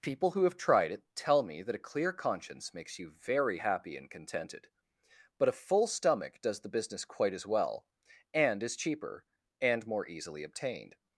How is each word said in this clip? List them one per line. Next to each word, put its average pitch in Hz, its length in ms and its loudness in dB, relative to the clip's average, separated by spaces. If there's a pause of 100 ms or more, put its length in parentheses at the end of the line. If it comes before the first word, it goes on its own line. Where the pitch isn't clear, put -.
People 160 300 0
who 190 140 4
have 180 120 2
tried 95 340 6
it, 104 120 -8 (120)
tell 147 280 4
me 82 180 -8
that 101 140 -4
a 104 40 -8
clear 165 320 -2
conscience 98 640 -4
makes 85 240 -12
you 82 140 -12
very 120 480 0
happy 87 400 0
and 71 120 -14
contented; - 600 -10 (720)
but 131 100 6
a 123 40 2
full 214 360 2
stomach 117 520 0
does 104 200 -2
the 104 80 -14
business 104 360 -4
quite 101 280 0
as 90 120 -8
well, 98 400 0 (480)
and 120 300 2
is 117 140 -4
cheaper, - 480 -6 (360)
and 117 260 2
more 107 200 -2
easily 78 380 -10
obtained. 78 500 -8 (220)